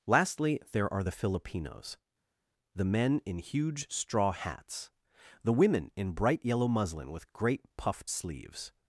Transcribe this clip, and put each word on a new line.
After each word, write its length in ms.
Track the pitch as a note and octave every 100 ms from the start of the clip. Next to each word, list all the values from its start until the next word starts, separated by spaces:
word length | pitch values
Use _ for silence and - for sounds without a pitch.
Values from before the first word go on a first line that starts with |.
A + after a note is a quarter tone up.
| -
Lastly 520 | B2+ F#3+ - D3+ D3+ -
there 200 | A2 G2+
are 120 | G2
the 100 | F#2+
Filipinos, 840 | - G#2 F#2 - F#2 D2 A#1 - - _ _ _ _ _ _ _
the 100 | -
men 360 | F#2+ A2 B2+ C#3+
in 140 | - F2
huge 520 | - D3 D#3 D3 C#3+
straw 420 | - - A2+ G2
hats, 580 | F2+ - - - - - _ _ _ - -
the 100 | A2+
women 380 | A#2 G3+ B2+ C#2+ -
in 140 | F#2+
bright 300 | E2+ A2 D#3+
yellow 240 | A#2+ A#2+ B2
muslin 440 | A2+ F#2+ D#2+ C2
with 220 | E2 -
great 300 | - A2+ C#3 _
puffed 360 | - - - -
sleeves. 640 | - F2 C#2 - - - _